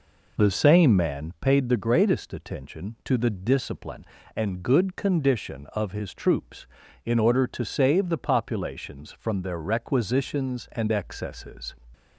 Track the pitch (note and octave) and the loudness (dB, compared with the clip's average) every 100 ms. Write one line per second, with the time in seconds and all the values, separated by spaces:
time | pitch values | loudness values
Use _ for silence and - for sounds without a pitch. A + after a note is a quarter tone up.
0 | _ _ _ - G#2 - C#3+ F3 D#3+ G2 | _ _ _ 2 2 6 6 8 8 6
1 | E2 C#2 D#2 - C3+ C#3+ B2+ A#2+ A2 B2+ | 2 -2 -8 -2 2 2 2 0 2 2
2 | G#3 B2+ - E2+ - D#2+ C2+ D#2 F#2+ A#2 | 2 0 -4 -12 -8 -10 -8 -10 -10 -10
3 | - B2+ A#2 F#2+ F#2+ C3 - F#2+ D#2 - | -2 0 0 -2 0 0 0 -8 -8 -10
4 | - - - - G#2 F#2 F2+ D3 F#3+ - | -16 -20 -10 -4 -2 -2 2 2 2 -2
5 | G3+ F3 C3+ A#2+ - C#2 C#2 G#2+ G#2 G2 | 0 2 2 0 -4 -12 -8 -4 -4 -4
6 | G2+ - F#3 D3 - - - - - - | -8 -2 0 0 -2 -20 -20 -20 -20 -12
7 | - A#2 A2+ B2 B2+ - A2+ - C3+ E3+ | -2 2 4 2 0 -2 -6 0 2 2
8 | F#3 E3 - B2 - A2 D#2+ C2+ - C#2+ | 0 -4 0 -2 0 -4 -4 -8 -12 -14
9 | D#2 - - G2+ F2+ F2 D#2 A2+ - C3 | -14 -6 -2 -2 -2 -4 -2 -2 0 -2
10 | G2 B2+ - C#3+ C3 B2 - - G#2+ G#2+ | 2 -2 0 -4 -4 -6 -8 -4 0 0
11 | - - D2 - - G#1 - - - - | -2 -8 -8 -8 -16 -14 -14 -16 -20 -20
12 | _ | _